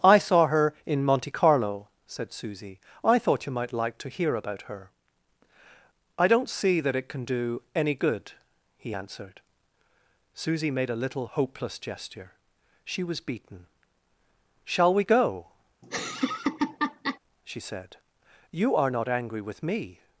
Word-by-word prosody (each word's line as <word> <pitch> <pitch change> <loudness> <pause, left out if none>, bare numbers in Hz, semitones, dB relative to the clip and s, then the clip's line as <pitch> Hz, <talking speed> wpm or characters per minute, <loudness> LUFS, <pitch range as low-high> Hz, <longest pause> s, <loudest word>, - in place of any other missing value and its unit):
"I 195 +3 +12
saw 175 -5 +6
her 150 0 +3
in 140 -3 +1
Monte 135 0 +3
Carlo," 105 -11 +3 0.2
said - - -8
Susie. 100 -2 -10 0.2
"I 230 +2 +7
thought - - +1
you 140 - -5
might 120 -1 -4
like 115 0 -2
to - - -9
hear 160 +4 -1
about 105 -1 -5
her." 100 -2 -13 1.3
"I 180 - +6
don't 230 +5 +5
see 185 -4 +2
that 140 -3 0
it 130 0 -3
can 130 -4 -7
do 120 -2 -2
any 150 -2 +2
good," - - -1 0.5
he 110 - -7
answered. 95 -1 -10 0.9
Susie 160 -1 -1
made 130 -2 -1
a 115 0 -4
little 130 -2 -4
hopeless 135 -1 -3
gesture. - - -11 0.5
She 185 - -4
was 170 -3 -4
beaten. 105 - -10 1.0
"Shall 175 0 +5
we 200 +1 +3
go?" 230 +5 +3 1.9
she - - -9
said. - - -11 0.5
"You 205 +10 +1
are 135 - +4
not 120 -1 -2
angry 120 -3 -2
with 105 +7 -10
me 160 - -4
135 Hz, 145 wpm, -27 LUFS, 115-165 Hz, 1.9 s, I